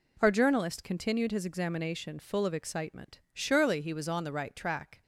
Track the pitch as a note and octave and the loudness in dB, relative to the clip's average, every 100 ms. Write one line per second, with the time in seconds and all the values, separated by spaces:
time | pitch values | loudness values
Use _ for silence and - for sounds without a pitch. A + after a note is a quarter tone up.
0 | _ - G#3+ G3+ C4+ C4 F3 - - F3+ | _ 4 4 6 4 4 0 -6 -6 -4
1 | - A3+ A3+ G#3 F3+ F3+ F3 E3 D#3+ E3 | 0 0 0 -2 -2 -2 -2 -2 -2 -4
2 | - D3+ - G3+ G3 D#3+ - E3 D#3 - | -8 -10 -4 0 0 -2 -4 -6 -6 -10
3 | - - _ - - C#4+ D4 D#3+ D#3 D#3 | -18 -20 _ -8 2 4 6 2 -2 -4
4 | D#3 E3+ D#3 D3 C#3 - F3 D#3 D3 - | -2 -2 -2 -4 -6 -6 -4 -4 -6 -20